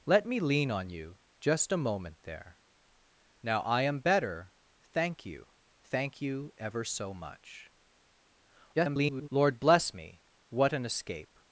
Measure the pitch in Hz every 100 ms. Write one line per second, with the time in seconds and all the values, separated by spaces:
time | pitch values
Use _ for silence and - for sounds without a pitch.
0 | - 202 202 247 156 143 139 101 92 85
1 | 80 95 _ _ 143 156 - 185 127 101
2 | 85 80 - 78 92 - _ _ _ _
3 | _ _ _ _ 117 110 - 120 139 143
4 | 165 196 120 82 92 _ _ _ _ 165
5 | 175 165 - 71 - _ _ _ _ 131
6 | 139 - 139 135 147 - 107 117 113 -
7 | 101 92 80 - - - - _ _ _
8 | _ _ _ _ _ _ - 156 165 143
9 | 143 135 147 135 143 120 139 170 - 90
10 | 80 92 _ _ _ 120 139 143 120 -
11 | - 82 78 _ _